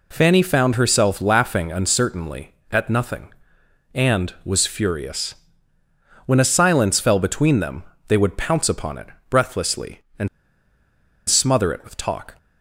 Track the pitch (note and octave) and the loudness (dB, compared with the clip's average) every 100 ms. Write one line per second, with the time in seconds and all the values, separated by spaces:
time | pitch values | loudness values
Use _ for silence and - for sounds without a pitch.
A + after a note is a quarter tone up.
0 | _ - D#3+ F#3 F3+ C#3 B2+ A#2+ A#2+ - | _ 0 4 4 4 2 2 2 2 2
1 | G#2 F#2 G2 A2 B2 G2+ E2 E2+ F#2 - | 2 2 2 2 2 -2 -4 -4 -2 0
2 | B2 F#2 D#2+ C2+ - _ _ G#2+ - A2+ | -2 -4 -10 -10 -14 _ _ -4 0 -2
3 | B2+ - - - _ _ _ _ _ B2 | -2 -10 -12 -20 _ _ _ _ _ -2
4 | C3 G#2+ F2+ - - F#2+ - - G2+ D#2+ | 0 2 -2 -8 -4 -2 -2 -2 -2 -2
5 | C2 - - - _ _ _ _ _ _ | -8 -8 -10 -12 _ _ _ _ _ _
6 | _ - - C3 C3 - F3+ D#3+ G2+ - | _ -16 0 2 4 4 4 4 2 2
7 | B2 G2 F#2 - D3+ B2+ D#2 C2+ - _ | 2 2 0 0 2 2 -2 -8 -16 _
8 | - G#2+ G2 - - D#3+ - F#2 D#2 C2 | -2 2 2 0 -2 -2 -2 -4 -6 -10
9 | - - _ B2+ D3 G2+ E2+ - A#1+ - | -16 -20 _ 0 0 -4 -6 -6 -10 -14
10 | _ - G2+ _ _ _ _ _ _ _ | _ -6 -6 _ _ _ _ _ _ _
11 | _ _ - - C3 C3 F#2 B1+ - - | _ _ -2 0 2 2 2 -4 -12 -8
12 | - - - - _ _ | -6 -6 -12 -20 _ _